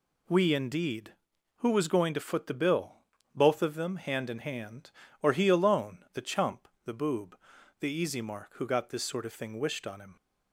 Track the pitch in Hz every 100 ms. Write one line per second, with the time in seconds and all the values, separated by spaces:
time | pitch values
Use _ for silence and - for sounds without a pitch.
0 | _ _ _ 175 180 143 131 151 170 110
1 | 107 _ _ _ _ _ 240 214 165 185
2 | 165 147 - 165 - 127 170 139 90 -
3 | _ _ _ 131 143 151 160 151 170 185
4 | 143 135 127 117 147 127 107 113 - -
5 | - _ 151 139 196 180 196 185 104 92
6 | _ - - - 147 - _ _ - 117
7 | 151 117 95 - - - - _ 143 156
8 | 170 127 110 101 - - 123 123 - 120
9 | - 123 113 - 110 110 151 - 107 98
10 | 98 90 _ _ _